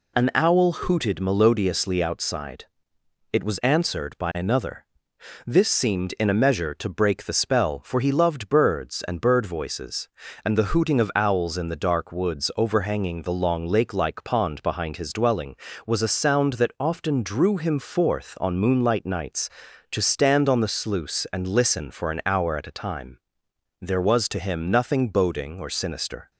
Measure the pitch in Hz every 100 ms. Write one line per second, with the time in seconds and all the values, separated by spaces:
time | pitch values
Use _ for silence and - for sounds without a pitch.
0 | _ 123 123 - 165 180 180 170 - 175
1 | 110 92 95 98 110 110 95 82 - 90
2 | 82 80 - 78 71 65 - _ _ _
3 | _ _ _ - 92 101 127 156 170 85
4 | 71 - 85 87 90 123 90 67 _ _
5 | _ _ - - - 143 214 - 120 92
6 | 90 - 104 101 131 104 80 71 104 80
7 | 104 98 - 87 - 127 87 71 - 127
8 | 135 139 170 147 107 151 127 76 65 -
9 | - 87 120 123 101 82 69 - 64 -
10 | - _ - - 104 107 101 165 160 135
11 | 104 101 104 95 85 85 82 80 92 85
12 | - 87 90 76 - - 113 107 95 104
13 | 92 85 85 90 90 85 85 104 117 98
14 | 80 - - 120 90 73 85 80 82 78
15 | 78 - 120 101 69 64 - - - 110
16 | 110 - 151 143 143 117 120 - 147 170
17 | 156 139 101 104 190 196 165 147 - -
18 | 165 69 - - 92 90 110 131 120 113
19 | 92 90 76 - - - - - _ -
20 | - - 139 143 139 123 110 - 110 98
21 | 76 - - 92 92 104 123 90 69 -
22 | 82 80 - 95 85 76 78 - 104 78
23 | 64 64 _ _ _ _ _ _ 90 92
24 | 90 117 - 98 95 82 85 117 120 135
25 | 123 98 90 73 71 87 76 - 90 76
26 | - 62 -